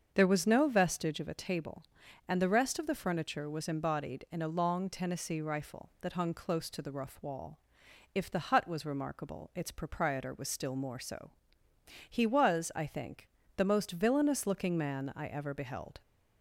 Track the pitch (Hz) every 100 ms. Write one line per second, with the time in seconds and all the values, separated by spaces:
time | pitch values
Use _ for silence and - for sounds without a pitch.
0 | _ - 185 190 208 233 302 220 180 -
1 | 160 151 151 156 - 175 151 - _ _
2 | - - - 180 185 214 262 - 320 285
3 | 185 170 151 151 147 156 156 160 160 151
4 | 143 127 - 170 160 170 175 175 190 -
5 | 180 175 - 160 156 151 147 - - _
6 | 175 185 170 165 - 165 - - 143 139
7 | 131 - 147 135 80 156 _ _ - -
8 | _ 196 - 175 - 262 - 160 156 139
9 | 139 - 147 - - 180 165 - - -
10 | 160 135 131 - 135 - 139 135 135 127
11 | - - - _ _ _ _ _ - -
12 | - - 226 277 247 165 165 - 151 151
13 | 123 - - _ _ - 196 208 - 170
14 | 220 277 294 269 202 190 185 170 147 135
15 | 135 - 151 143 143 139 127 113 76 -
16 | _ _ _ _